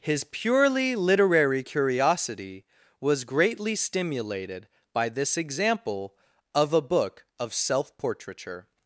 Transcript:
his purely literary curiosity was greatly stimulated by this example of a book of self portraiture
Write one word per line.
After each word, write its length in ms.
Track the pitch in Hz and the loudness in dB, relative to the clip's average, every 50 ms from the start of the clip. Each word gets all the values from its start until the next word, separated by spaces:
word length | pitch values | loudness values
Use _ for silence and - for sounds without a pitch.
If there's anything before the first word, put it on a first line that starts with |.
his 220 | - 156 151 139 - | 0 -2 -2 -2 -4
purely 720 | _ - - - 220 247 269 277 277 262 262 262 254 254 | _ -12 -6 -2 2 2 4 4 4 2 0 0 0 0
literary 680 | 214 180 180 190 202 202 190 175 160 147 135 135 135 | 0 2 2 4 4 4 6 6 4 4 4 2 -2
curiosity 1000 | 131 - - 151 139 135 127 123 135 151 175 175 - - 110 95 98 95 95 95 _ _ _ _ _ _ _ _ | -4 -2 -2 0 0 2 2 2 4 2 2 0 -2 -8 -8 -10 -10 -12 -14 -16 _ _ _ _ _ _ _ _
was 240 | 131 143 147 135 127 | -2 0 0 0 -2
greatly 520 | 113 131 147 170 220 233 196 208 220 220 | -4 2 2 2 2 2 -2 -4 -4 -4
stimulated 920 | - - - - 185 180 170 147 123 107 104 101 95 95 92 92 92 104 _ _ _ _ _ _ | -4 -6 -4 -2 -2 -2 -2 -2 -4 -4 -4 -4 -6 -6 -6 -10 -12 -12 _ _ _ _ _ _
by 160 | 117 117 117 | -2 -2 0
this 300 | 113 131 139 - - 170 | -2 -2 -2 -2 -2 -4
example 720 | 165 147 135 143 196 220 233 208 _ - 101 98 98 98 _ _ _ _ _ _ _ _ - | -4 -6 -4 -2 0 0 0 0 _ -6 -6 -6 -8 -10 _ _ _ _ _ _ _ _ 2
of 180 | 147 151 147 | 2 2 4
a 120 | 156 160 143 | 4 2 2
book 420 | 131 180 160 110 95 _ - _ _ _ _ | 4 2 2 2 0 _ -12 _ _ _ _
of 120 | 123 113 | -8 -6
self 460 | - - - - 131 135 147 - _ | -4 -6 -2 0 0 -2 -2 -4 _
portraiture 720 | - - 127 104 - - - 95 - - 95 90 87 95 _ _ _ _ | -6 -4 -4 -4 -6 -10 -16 -14 -14 -12 -12 -12 -12 -14 _ _ _ _